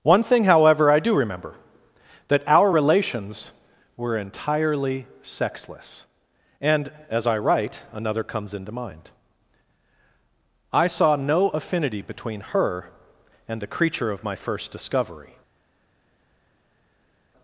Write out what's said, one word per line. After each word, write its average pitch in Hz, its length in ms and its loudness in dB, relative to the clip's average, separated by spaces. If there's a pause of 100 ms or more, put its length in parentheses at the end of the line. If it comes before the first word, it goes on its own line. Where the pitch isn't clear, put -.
One 190 200 6
thing, 233 220 2
however, 156 440 6
I 147 100 6
do 156 140 0
remember, 92 420 -2 (720)
that 143 200 2
our 180 240 6
relations 143 800 0 (460)
were 120 200 -4
entirely 135 920 -4 (160)
sexless; - 840 -8 (560)
and, 147 320 0 (160)
as 113 180 -2
I 113 120 0
write, 120 540 -2
another 110 320 -4
comes 104 300 -6
into 98 180 -10
mind. 101 400 -12 (1600)
I 156 160 4
saw 156 280 4
no 151 340 0
affinity 143 520 -2
between 110 380 -8
her 101 500 -2 (580)
and 113 120 -6
the 101 80 -8
creature 156 420 -2
of 101 140 -8
my 104 100 -4
first - 380 -8
discovery. 85 640 -6 (2000)